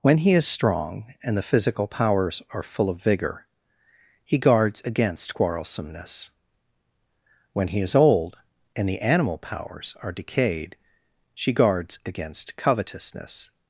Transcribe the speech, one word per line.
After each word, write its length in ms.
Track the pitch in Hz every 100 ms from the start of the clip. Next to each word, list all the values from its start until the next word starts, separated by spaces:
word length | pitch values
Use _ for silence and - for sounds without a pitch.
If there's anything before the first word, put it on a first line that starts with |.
When 180 | 139 156
he 140 | 185
is 140 | 180 -
strong 640 | - 117 85 80 95 110 -
and 140 | 131 104
the 60 |
physical 440 | - 123 120 - 104
powers 540 | - 110 98 92 - -
are 120 | 104
full 260 | - - 98
of 120 | 90
vigor, 440 | 110 98 85 - _ _ _ _ _ _ _ _
he 140 | _ 143
guards 420 | 135 113 107 -
against 520 | 123 113 110 82 -
quarrelsomeness. 960 | - 90 85 78 - 76 80 - - - _ _ _ _ _ _ _ _ _ _ _ _
When 140 | 101 90
he 120 | 101
is 160 | 92 139
old, 420 | 151 98 82 - _ _ _ -
and 140 | 98
the 100 | 95
animal 380 | 113 170 120 78
powers 580 | - - - - - -
are 100 | 101
decayed, 640 | 87 - - 120 82 78 - _ _ _ _ _
she 200 | - -
guards 440 | 120 113 92 85 -
against 540 | - 92 80 76 - -
covetousness.' 920 | - 113 98 - - - - - - _